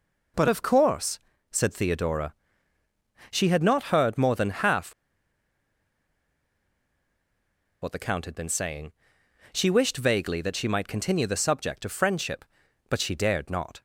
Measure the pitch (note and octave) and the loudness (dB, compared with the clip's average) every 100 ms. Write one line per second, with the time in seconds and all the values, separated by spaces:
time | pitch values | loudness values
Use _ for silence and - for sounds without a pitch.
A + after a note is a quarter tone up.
0 | _ _ _ - E3 A3 - B3+ D4 - | _ _ _ 0 2 2 4 4 4 2
1 | - - _ _ _ - A2+ - F#2 E2 | -6 -8 _ _ _ -2 -2 0 -2 0
2 | E2+ D#2 D2+ _ _ _ _ _ _ _ | 0 -2 -4 _ _ _ _ _ _ _
3 | _ _ - - F#3 F3 F3 C#4 - E3 | _ _ -8 0 2 4 4 2 2 2
4 | B2 A2 C3 A#2 G2+ - G#3 A#2 - - | 2 2 2 2 -2 0 0 0 -4 -20
5 | _ _ _ _ _ _ _ _ _ _ | _ _ _ _ _ _ _ _ _ _
6 | _ _ _ _ _ _ _ _ _ _ | _ _ _ _ _ _ _ _ _ _
7 | _ _ _ _ _ _ _ _ F2+ F2+ | _ _ _ _ _ _ _ _ -8 -6
8 | - F#2 E2+ D#2+ E2 - F2+ D2 D2+ _ | -4 -4 -4 -8 -6 -4 -4 -6 -12 _
9 | _ _ _ _ - - F#3 G3+ C4 - | _ _ _ _ -10 0 2 4 2 0
10 | B2 G#2+ F2+ E2+ F2+ - A2+ G2+ G2 G#2+ | 2 2 0 -4 -4 -4 -2 -2 -2 -6
11 | C3+ F#3 G#2+ G2 - D3+ F2 C#2 G2 - | -2 0 0 0 0 -2 -4 -8 -10 -2
12 | F#3+ F3+ - - - _ _ _ _ - | 0 0 -4 -8 -12 _ _ _ _ -4
13 | - F2 G#2 F2+ C#2+ F2+ D#2 - | -2 0 0 0 -2 -6 -6 -12